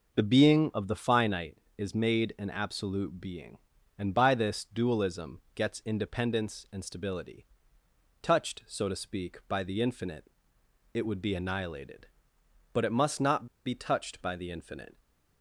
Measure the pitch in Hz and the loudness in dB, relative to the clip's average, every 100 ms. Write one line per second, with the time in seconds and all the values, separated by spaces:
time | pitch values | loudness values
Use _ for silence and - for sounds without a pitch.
0 | _ - 104 127 147 151 156 107 98 104 | _ 0 6 8 10 8 4 0 -2 -4
1 | - 120 110 90 80 - _ - 101 110 | 2 4 4 0 -6 -12 _ -8 -4 0
2 | 113 113 110 - 101 101 104 - 101 98 | 2 2 0 -4 -8 -4 -6 -4 -4 -4
3 | 92 87 92 87 58 - _ _ _ - | -4 -8 -10 -10 -14 -20 _ _ _ -6
4 | 101 92 131 123 107 104 - 117 120 113 | 0 4 6 6 2 -2 -8 -2 2 2
5 | 98 87 78 - _ - 107 - 110 107 | 0 -2 -12 -14 _ -4 -4 -4 -6 -4
6 | 101 - 120 113 107 - - 95 - - | -2 -2 -2 0 -4 -8 -12 -12 -10 -8
7 | 98 90 - - _ _ _ _ _ _ | -6 -6 -8 -16 _ _ _ _ _ _
8 | _ _ - 165 - - - - 101 95 | _ _ 2 2 0 -14 -14 -4 -2 -2
9 | - 101 87 - _ 98 95 98 123 127 | -6 -6 -6 -10 _ -4 -2 -2 -2 -2
10 | 92 76 _ _ _ _ _ _ _ 117 | -8 -8 _ _ _ _ _ _ _ -4
11 | 107 98 104 90 92 95 90 73 67 - | -2 -2 -2 -2 -2 -4 -4 -8 -14 -18
12 | - _ _ _ _ _ _ 120 110 117 | -20 _ _ _ _ _ _ -2 0 2
13 | 147 - 139 151 117 _ 123 123 - 131 | 0 2 0 0 -4 _ -8 -8 -2 -2
14 | - - 92 90 87 85 - 71 - - | -2 -8 -6 -6 -8 -8 -10 -14 -14 -20
15 | _ _ _ _ | _ _ _ _